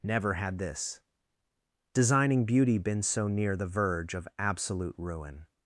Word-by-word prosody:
Never 105 -1 0
had 95 0 -4
this 95 -1 -5 0.9
designing 130 0 +5
beauty 120 0 +4
been 105 +2 -2
so 105 +1 +1
near 100 -1 0
the 100 0 -4
verge 90 -3 -1
of 90 -2 -8
absolute 95 -2 -2
ruin. 80 -3 -10
100 Hz, 140 wpm, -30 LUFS, 90-110 Hz, 0.9 s, designing